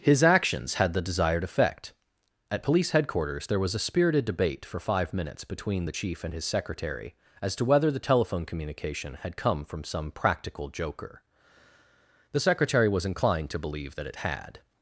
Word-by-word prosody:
His 145 +1 +6
actions 165 - +6
had 90 -3 +2
the 95 - 0
desired 85 -1 +1
effect. 90 - 0 0.6
At - - -3
police 170 +5 +4
headquarters 75 - 0
there 100 - 0
was 95 +1 0
a 110 - 0
spirited 170 -6 +3
debate 110 - -1
for - - -7
five - - -1
minutes - - -5
between 95 -4 -4
the 80 - -4
chief 85 +1 -5
and 80 0 -6
his 80 - -5
secretary - - -4 0.3
as 100 -1 -2
to 120 - -1
whether 145 +3 +6
the 135 -2 -4
telephone 115 - +3
communication 75 -3 -7
had - - -9
come 75 0 0
from 80 -3 -9
some 75 -1 -6
practical 75 - -1
joker. - - -8 1.1
The 145 - +1
secretary 145 - +4
was 100 -1 +1
inclined 80 -5 0
to 85 - -4
believe 75 -3 -7
that - - -7
it - - -10
had. - - -6
95 Hz, 180 wpm, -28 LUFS, -, 1.1 s, His